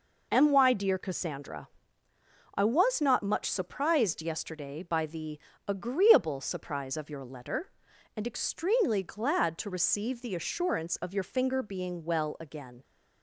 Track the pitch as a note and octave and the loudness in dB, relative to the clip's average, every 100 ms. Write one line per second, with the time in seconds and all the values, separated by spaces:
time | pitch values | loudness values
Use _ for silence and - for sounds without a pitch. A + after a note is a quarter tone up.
0 | _ _ _ A#3 D4 C#4 C4 G#3+ F#3+ F#3+ | _ _ _ 4 6 6 6 4 0 0
1 | - F3+ E3+ C#3+ - D3+ C#3+ _ _ _ | -2 -4 -6 -6 -8 -10 -12 _ _ _
2 | _ _ _ _ _ - G#3 C4+ A#4+ - | _ _ _ _ _ 0 2 4 4 4
3 | C#4+ B3+ G3 G#3 - - F3 - D4 D#4+ | 2 2 2 -2 -2 -4 -6 -2 2 4
4 | G3+ - D#3+ D#3 - D#3 C#3 D3 F3+ D#3+ | 2 0 -4 -4 -6 -8 -6 -8 -2 0
5 | D#3 D#3+ D#3 D3+ - _ - G3 A3+ C#4 | 0 -4 -6 -8 -14 _ -6 -4 -2 4
6 | G#4 F4+ E3 C#3 - E3 - C#3+ C3+ D#3 | 8 8 6 -4 -4 -8 -4 -4 -2 -6
7 | D3 C#3+ B2+ B2+ C3+ A3 F#4+ _ _ - | -6 -8 -8 -10 -4 -4 -6 _ _ -20
8 | _ - A3 - - - F4 B4 D#4+ G#3 | _ -6 -6 -4 -6 -2 2 4 4 2
9 | F3+ - A#3+ E4+ E3+ E3 G3+ F3 E3 G3+ | -2 -4 -2 2 0 -2 -6 -2 -2 -2
10 | A3 A#3+ B3 F3 - - F4+ F#3+ E3 - | -2 -4 -4 -4 -4 -2 0 0 -2 -6
11 | F3+ G3 F#3 B3+ B3+ C4 G#3+ F#3 F3+ F3 | -4 -4 -2 0 0 0 -4 -4 -4 -4
12 | D#3+ E3 D#3 - D#3+ D3+ C3 B2 _ _ | -2 0 0 -4 -10 -10 -10 -14 _ _
13 | _ _ | _ _